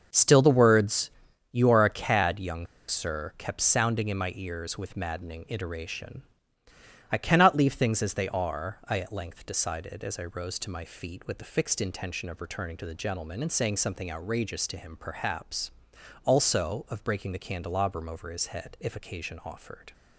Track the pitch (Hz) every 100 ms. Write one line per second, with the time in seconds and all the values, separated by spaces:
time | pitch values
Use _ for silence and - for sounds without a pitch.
0 | _ - - 139 143 127 117 110 104 -
1 | - - - _ _ 120 123 113 107 -
2 | - 110 90 101 90 82 85 _ - -
3 | 85 76 78 - - - - 123 117 113
4 | 107 98 92 101 92 85 85 - 95 101
5 | 87 82 87 82 - 117 87 82 82 -
6 | - 131 - _ _ _ _ - - -
7 | _ 113 - 165 185 147 139 - 120 110
8 | 104 - 95 95 87 73 85 - - 107
9 | 90 101 90 - - 98 - 82 92 98
10 | 110 - 85 87 90 - - 85 85 -
11 | 87 90 - 101 - - - - 95 -
12 | 92 - 90 82 87 - 85 82 85 80
13 | 107 92 80 92 160 - 117 101 - -
14 | 90 80 90 117 110 - - 90 87 80
15 | - - 110 82 - - - - _ -
16 | - - - 131 - 101 80 110 - 110
17 | - 104 98 92 - 92 87 92 98 90
18 | 80 80 87 85 - - - - - -
19 | - 87 - 80 - - - - - -
20 | _